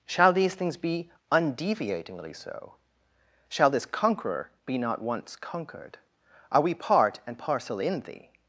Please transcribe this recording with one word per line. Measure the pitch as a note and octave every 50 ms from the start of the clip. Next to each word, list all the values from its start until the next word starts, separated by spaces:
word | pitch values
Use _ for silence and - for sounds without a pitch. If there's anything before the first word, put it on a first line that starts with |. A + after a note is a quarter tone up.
| _
shall | - - - F3 F#3 F3
these | F#3+ F#3+ F#3 F#3
things | - F#3 E3+ D3
be | - - E3+ E3 E3+ E3+ _ _ _ _ _
undeviatingly | - E3 E3+ D3+ B2 - D#3+ G3 A3 A3 B2 G2+ F#2+ E2+ E2 - F#2+ E2+ D#2+ D#2+ D2+
so? | - - - - - - - - _ _ _ _ _ _ _ _ _ _ _ _ _ _ _
shall | - - D#3 C#3
this | C#3 B2 -
conqueror | - - - - A3 A3 - - G#2 F2 C2+ - - _ _ _
be | - C3
not | B2+ A#2+ A#2 A2+ -
once | A2 A#2 A#2+ G#2 - - -
conquered? | - - - - E3+ D#3+ - - - - - - - _ _ _ _ _ _ _ - _ _ -
Are | C#3
we | D3+ F3
part | E3 - - - G#3+ C#3 A2 G#2 - - _
and | A#2+ A#2+
parcel | - - - C#3+ A#2+ - - A#2+ F#2+
in | A2 E3 G3 C#3+
Thee? | - - - - - _ _ _ _